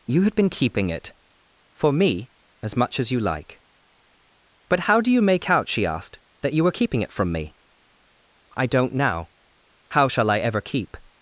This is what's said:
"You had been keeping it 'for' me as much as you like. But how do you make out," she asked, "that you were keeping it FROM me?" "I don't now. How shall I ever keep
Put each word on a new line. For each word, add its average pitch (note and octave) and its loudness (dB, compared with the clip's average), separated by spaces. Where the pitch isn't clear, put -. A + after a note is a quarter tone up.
"You D3+ 2
had G#3 0
been G3+ 2
keeping G#2+ 0
it - -8
'for' D3 0
me C#3 0
as A2 -6
much A#2+ 0
as A#2+ -2
you B2+ -2
like. E2 -4
But F3 0
how A3+ 2
do A#3+ 0
you B3 4
make F#3+ 2
out," D#3+ 2
she G#2 -2
asked, - -6
"that C#3+ -2
you D#3 2
were F3 2
keeping D3+ -2
it - -6
FROM F2 -2
me?" D#2 -6
"I C3 -2
don't B2+ 0
now. G#2+ -2
How C#3+ 2
shall A2+ 0
I G#2 2
ever A2 -2
keep - -6